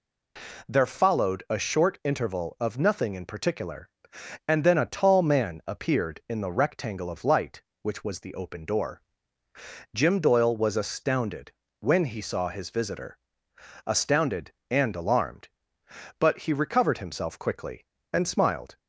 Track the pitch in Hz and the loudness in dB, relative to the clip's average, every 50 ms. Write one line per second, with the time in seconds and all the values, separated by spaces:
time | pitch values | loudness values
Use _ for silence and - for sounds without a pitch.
0 | _ _ _ _ _ _ _ - - - - - - - 113 139 127 - - - | _ _ _ _ _ _ _ -18 -18 -16 -18 -18 -14 0 4 4 4 4 2 2
1 | 190 196 180 139 107 95 95 95 - _ 113 101 - - - 156 165 190 180 - | 4 4 4 4 2 2 0 -2 -2 _ -2 -2 -2 0 2 2 2 2 0 -2
2 | _ 143 139 131 120 101 92 90 85 82 - _ 117 113 107 123 156 202 208 - | _ -4 -2 -2 -2 -2 -2 -4 -4 -6 -6 _ -6 -4 -2 0 0 0 2 0
3 | 131 107 98 92 90 - - 110 - 175 165 - 104 85 73 - - _ _ _ | -2 -4 -2 -6 -8 -10 -10 -2 -2 -2 -2 -2 -8 -8 -8 -10 -14 _ _ _
4 | _ _ - - - - - - _ - 156 156 143 175 180 160 120 - - - | _ _ -20 -18 -16 -16 -16 -10 _ 0 0 4 4 4 4 4 2 -2 -2 2
5 | - 190 190 190 175 151 147 135 113 90 82 76 _ - 104 _ - - 151 113 | 4 6 6 6 6 4 4 2 2 0 -6 -8 _ -10 -8 _ -2 0 2 2
6 | 87 82 - - _ - 117 110 101 92 87 107 139 151 - - - 117 98 90 | 0 -2 -6 -12 _ -6 -4 -4 -4 -2 0 0 0 0 -2 -8 -8 -8 -6 -6
7 | 90 87 85 - - 127 151 123 87 71 - - _ _ _ _ _ 107 101 - | -6 -8 -8 -4 0 2 2 2 0 -4 -12 -20 _ _ _ _ _ -6 -6 -4
8 | - 107 92 - - - - 92 92 - - 85 82 78 104 107 85 65 58 _ | -8 -8 -8 -8 -10 -10 -10 -10 -10 -8 -10 -12 -4 -2 0 0 0 -2 -6 _
9 | _ _ _ _ _ _ _ _ _ _ _ - - - - - - _ - 98 | _ _ _ _ _ _ _ _ _ _ _ -20 -18 -18 -18 -18 -20 _ -2 2
10 | 131 165 196 196 156 147 123 120 117 117 120 107 110 107 101 107 101 - - - | 2 4 4 4 4 4 6 6 4 4 2 2 0 0 0 -2 -4 -4 -8 -6
11 | _ 135 131 131 120 104 85 76 - - _ _ _ _ _ _ - 120 160 185 | _ -2 0 0 -2 -4 -6 -10 -14 -16 _ _ _ _ _ _ 0 2 2 2
12 | 170 123 101 107 101 - - 95 90 85 82 101 90 - - 113 117 - 78 - | 2 -2 -4 -8 -8 -4 -2 -2 -2 -2 -4 -8 -10 -4 -4 -4 -4 -4 -6 -8
13 | - - - _ _ _ _ _ _ _ _ _ - - - - _ - - - | -10 -14 -16 _ _ _ _ _ _ _ _ _ -20 -20 -20 -12 _ -2 -2 -2
14 | - - 143 156 160 135 101 87 76 - _ _ _ _ 120 139 139 117 87 87 | 2 2 2 2 2 0 -2 -4 -8 -12 _ _ _ _ 0 0 0 0 -2 -4
15 | 85 95 120 123 87 62 58 - - _ _ _ _ _ _ _ _ _ - - | 0 2 2 2 2 -2 -6 -16 -20 _ _ _ _ _ _ _ _ _ -20 -20
16 | - - - _ 160 160 - - - - 147 139 151 - - 254 226 165 123 - | -20 -20 -4 _ 2 2 2 2 -2 -2 0 0 -2 2 2 2 2 2 0 -2
17 | 98 87 - - 90 82 - - - 120 98 - - 73 62 - _ _ _ _ | -4 -10 -6 -6 -6 -6 -6 -4 -4 -4 -4 -2 -8 -10 -10 -10 _ _ _ _
18 | _ _ - 175 180 - - 214 180 117 82 65 62 - - _ _ | _ _ -2 0 0 0 0 2 2 2 0 -2 -8 -14 -20 _ _